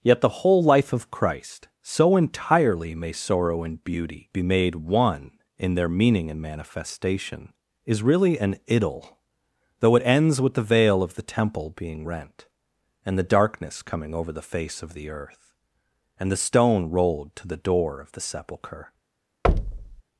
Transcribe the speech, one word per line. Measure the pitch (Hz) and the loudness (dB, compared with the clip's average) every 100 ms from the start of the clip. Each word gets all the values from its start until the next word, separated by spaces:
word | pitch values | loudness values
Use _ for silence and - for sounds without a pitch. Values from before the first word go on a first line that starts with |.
Yet | 120 120 | 4 4
the | 120 - | 2 2
whole | 185 190 | 4 4
life | 156 139 - | 6 4 4
of | 123 - | -4 -6
Christ | - 92 71 - - - _ | -2 -2 -2 -12 -20 -20 _
so | - - 165 | -8 2 4
entirely | 190 160 - - 170 135 85 82 | 4 2 -4 2 4 4 0 -6
may | 80 82 | -8 -8
sorrow | - - 92 87 82 | -8 -2 0 0 -2
and | 82 80 | -6 -8
beauty | - 85 82 78 _ | -6 -6 -6 -10 _
be | 98 | -4
made | 90 95 90 | 2 2 2
one | 82 80 104 123 73 67 _ _ _ | -2 -2 2 2 0 -10 _ _ _
in | 92 | -2
their | 90 87 | 0 0
meaning | 87 120 104 80 | 2 4 2 -2
and | 78 | -8
manifestation | 78 76 76 - 78 - 92 95 - - - _ _ _ | -10 -10 -12 -12 -12 -6 -4 -4 -6 -14 -16 _ _ _
is | - 110 | -4 0
really | 113 170 190 165 | 2 4 2 2
an | 101 95 - | -2 -2 0
idyll, | 113 90 69 - _ _ _ _ _ _ _ | 0 0 -4 -16 _ _ _ _ _ _ _
though | 113 | 4
it | 120 | 4
ends | 123 135 160 131 | 4 4 4 2
with | 131 | 0
the | 127 | 0
veil | 107 113 110 98 | 2 4 6 4
of | 90 | 0
the | - | -6
temple | - - 107 - 78 | -8 -4 -2 -4 -10
being | 82 82 78 | -10 -12 -10
rent, | 78 82 76 - _ _ _ _ _ _ - | -8 -10 -12 -20 _ _ _ _ _ _ -4
and | 95 | -2
the | |
darkness | 90 104 107 - 78 - | 2 4 4 -2 -14 -14
coming | - 85 76 | -10 -10 -8
over | 82 82 | -8 -8
the | 78 | -10
face | - 87 80 - | -8 -8 -8 -10
of | 80 | -14
the | 78 76 | -14 -12
earth, | 76 69 _ _ _ _ _ _ _ _ _ | -14 -16 _ _ _ _ _ _ _ _ _
and | 95 | -4
the | 98 | -2
stone | - 127 120 107 82 | 2 4 4 2 0
rolled | 90 90 76 76 - | 0 0 -2 -10 -16
to | 90 | -12
the | 90 | -6
door | 98 90 82 69 | 0 0 0 -6
of | - | -16
the | - | -14
sepulchre. | - 76 - - - 78 - _ _ _ _ _ - - - - - - _ | -12 -12 -14 -16 -14 -16 -20 _ _ _ _ _ -2 0 -4 -12 -16 -20 _